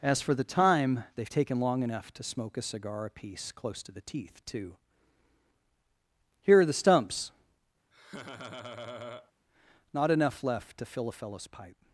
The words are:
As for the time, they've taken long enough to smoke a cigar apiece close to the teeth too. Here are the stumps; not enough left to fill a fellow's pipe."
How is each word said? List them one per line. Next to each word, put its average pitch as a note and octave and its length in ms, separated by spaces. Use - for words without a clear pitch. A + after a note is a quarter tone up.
As C#3 200
for D3+ 120
the C3 100
time, C#3 600
they've A2+ 140
taken C3+ 300
long B2+ 240
enough A2+ 300
to - 100
smoke - 340
a B2 40
cigar G#2+ 440
apiece - 460
close - 320
to - 80
the G2 100
teeth - 440
too. F#2 320
Here G3+ 180
are F3+ 60
the D3+ 80
stumps; - 580
not D3+ 160
enough D3+ 320
left B2 360
to A#2 80
fill A#2 220
a A2 40
fellow's G2+ 340
pipe." F#2+ 300